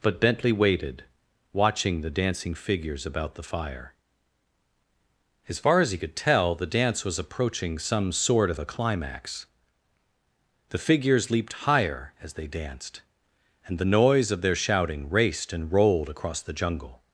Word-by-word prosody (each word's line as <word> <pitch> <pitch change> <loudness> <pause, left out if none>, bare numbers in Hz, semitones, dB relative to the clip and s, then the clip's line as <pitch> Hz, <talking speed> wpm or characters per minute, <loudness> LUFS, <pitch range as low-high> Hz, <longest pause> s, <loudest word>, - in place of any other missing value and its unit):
But 110 - 0
Bentley 120 +1 +3
waited, 105 -4 +1 0.5
watching 100 -4 +1
the 80 - -6
dancing 90 0 -2
figures 80 -6 -4
about - - -6
the - - -13
fire. 70 -6 -8 1.5
As - - -6
far - - +5
as - - +3
he - - -4
could - - -9
tell 85 -1 +3
the 90 +2 -5
dance 120 0 0
was 90 -3 -3
approaching 90 -5 -4
some 95 +2 -1
sort 100 +5 +3
of 80 - -4
a 75 - -7
climax. 100 - -5 1.2
The - - -3
figures 135 -6 +3
leaped 115 -1 -1
higher 100 - 0
as - - -13
they 80 - -9
danced, 75 -4 -10 0.6
and 90 - -6
the 95 - -2
noise 120 +3 +5
of 85 - -2
their 95 -2 +2
shouting 80 -8 -1
raced 105 -2 +1
and 80 -1 -7
rolled 100 -6 +4
across 75 - -6
the - - -10
jungle. 70 -8 -6
95 Hz, 155 wpm, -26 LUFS, 80-110 Hz, 1.5 s, far